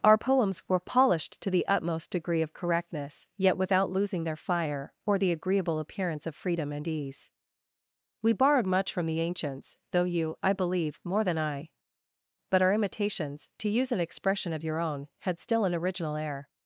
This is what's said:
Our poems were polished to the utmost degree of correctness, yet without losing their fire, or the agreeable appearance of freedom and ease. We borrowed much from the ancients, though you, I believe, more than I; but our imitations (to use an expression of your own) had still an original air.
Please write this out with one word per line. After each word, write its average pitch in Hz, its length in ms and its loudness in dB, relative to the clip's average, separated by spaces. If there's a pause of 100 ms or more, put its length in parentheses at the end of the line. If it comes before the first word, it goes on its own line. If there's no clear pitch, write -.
Our 214 140 8
poems 226 540 2
were 185 100 2
polished 240 600 2
to 196 80 -2
the 175 180 2
utmost 170 420 0
degree 170 320 0
of 156 120 -2
correctness, 170 800 -4
yet 185 220 4
without 190 320 2
losing 190 340 -2
their 156 140 -4
fire, 151 560 -4 (120)
or 202 120 2
the 180 160 2
agreeable 175 440 0
appearance 156 480 -4
of 160 100 -4
freedom 160 360 -2
and 147 160 -6
ease. 147 440 -6 (920)
We 226 100 4
borrowed 262 340 4
much 185 280 0
from 165 140 0
the 160 120 0
ancients, 165 580 -4 (140)
though 180 140 4
you, 165 360 -2
I 190 120 2
believe, 175 500 -2
more 196 220 0
than 165 120 0
I; 151 340 -4 (760)
but 185 140 4
our 185 100 4
imitations 202 880 -2
(to 214 100 -2
use 247 240 2
an 190 80 0
expression 175 540 -2
of 156 100 -6
your 156 140 -2
own) 147 300 -4 (100)
had 180 200 -4
still 226 280 0
an 175 80 0
original 165 420 -2
air. 147 320 -6 (160)